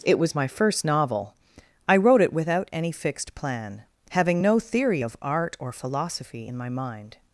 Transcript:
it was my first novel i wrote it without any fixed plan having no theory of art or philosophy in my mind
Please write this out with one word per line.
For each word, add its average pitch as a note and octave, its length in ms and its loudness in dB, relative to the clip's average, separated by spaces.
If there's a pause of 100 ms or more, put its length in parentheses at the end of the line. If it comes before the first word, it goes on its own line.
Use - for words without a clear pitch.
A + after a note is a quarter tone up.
it - 140 4
was D#3+ 160 0
my C#3 140 0
first G#3 360 0
novel C3+ 520 0 (520)
i F#3+ 80 6
wrote G#3+ 280 6
it - 100 2
without E3 400 -2
any E3 180 -2
fixed - 440 -6
plan A2 480 -8 (260)
having F3 320 2
no G#3 180 4
theory A3 460 0
of A#2 220 -6
art D#3+ 360 -2
or B2+ 120 -8
philosophy C3 760 -8
in A#2 120 -10
my B2 100 -8
mind A#2+ 480 -8 (200)